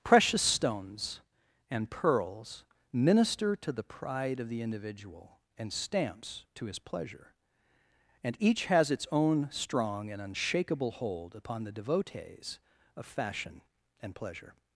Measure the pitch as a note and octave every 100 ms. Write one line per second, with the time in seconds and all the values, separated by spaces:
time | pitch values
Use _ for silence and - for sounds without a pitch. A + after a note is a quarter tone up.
0 | - A#3 - A3+ - - C3+ G#2 F#2+ G#2
1 | - - _ _ _ _ _ A#2 A2 -
2 | E3+ B2 F2+ G#2 A2+ - _ _ _ B2
3 | C#3+ A3 A3+ - G#3 G#3 - A#2 - -
4 | - C3 C3 B2+ A#2 A#2 A2+ A2 G#2+ G2+
5 | G2 E2 F2+ _ _ - G#2+ - - G3+
6 | B2+ - - - - - A2 F2+ - F2
7 | D#2 - - _ _ _ _ _ _ _
8 | _ _ B2 A#2+ G#3+ A3+ - F3+ D3 C#3
9 | - D3+ D#3 D#3 C#3+ - - B2+ A2 G2+
10 | G#2+ G2+ G2+ F#2+ - F3 F3+ D3 B2 -
11 | A#2 F2 F2 G#2+ - A2+ G#2+ G#2+ G#2 F3
12 | G3 G#2+ E2 - - - _ _ _ -
13 | - - G#2+ G2+ F2+ - _ _ _ _
14 | G#2 - G#2 E2+ - _ _